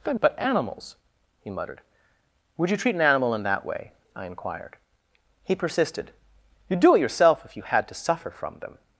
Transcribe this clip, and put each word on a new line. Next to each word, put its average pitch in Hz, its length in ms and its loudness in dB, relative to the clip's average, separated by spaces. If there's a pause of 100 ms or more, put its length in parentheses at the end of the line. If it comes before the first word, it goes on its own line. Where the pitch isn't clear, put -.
"They're 294 120 -2
but - 240 2
animals," 190 560 -2 (460)
he 107 100 -12
muttered. 80 300 -8 (760)
"Would 170 140 -2
you 208 60 0
treat 202 180 -2
an 175 60 -4
animal 135 340 4
in 107 80 -4
that 98 240 -2
way?" - 240 -8 (240)
I 95 120 -10
inquired. 90 500 -10 (680)
He 190 140 -4
persisted. - 560 -2 (560)
"You'd 175 100 -2
do 320 160 8
it 214 60 4
yourself 156 440 4
if - 120 -20
you - 80 -12
had 110 240 0
to - 60 -16
suffer - 360 -4
from 76 300 -10
them." - 180 -14 (220)